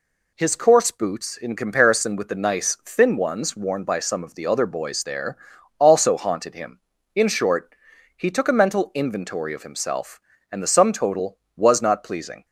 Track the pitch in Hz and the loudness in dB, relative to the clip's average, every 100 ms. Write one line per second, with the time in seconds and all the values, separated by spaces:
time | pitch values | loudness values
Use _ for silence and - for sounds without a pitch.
0 | _ _ _ _ 160 - - 233 - _ | _ _ _ _ -2 2 6 6 4 _
1 | 104 104 - - 120 107 110 120 120 110 | -6 -4 -10 -10 -8 -6 -4 4 4 4
2 | 113 101 101 95 101 95 - - - - | -2 -6 -6 -4 -2 -2 -4 -6 -6 2
3 | 247 143 85 92 - 107 95 95 92 85 | 2 2 -2 -4 -8 -6 -6 -6 -4 -4
4 | - 95 82 - 117 120 110 80 76 71 | -4 -6 -8 -8 -2 0 -2 -4 -6 -8
5 | 73 69 73 - - - _ _ 147 160 | -8 -8 -10 -12 -20 -20 _ _ 6 6
6 | 120 82 101 82 85 85 69 62 _ _ | 4 0 -2 -4 -8 -12 -14 -16 _ _
7 | _ 202 220 - 101 85 - _ _ _ | _ -2 0 0 0 0 -4 _ _ _
8 | _ _ 180 185 269 240 196 202 - 139 | _ _ -4 -2 0 2 2 2 -2 -4
9 | 139 101 90 90 78 76 78 71 - 65 | -4 -6 -8 -6 -6 -8 -12 -8 -6 -6
10 | - - _ _ _ 101 87 - 214 208 | -8 -18 _ _ _ -6 2 4 4 2
11 | 104 95 95 _ _ - 113 127 113 104 | -4 -2 -6 _ _ 2 2 4 2 0
12 | - 87 73 - _ | -2 -10 -10 -18 _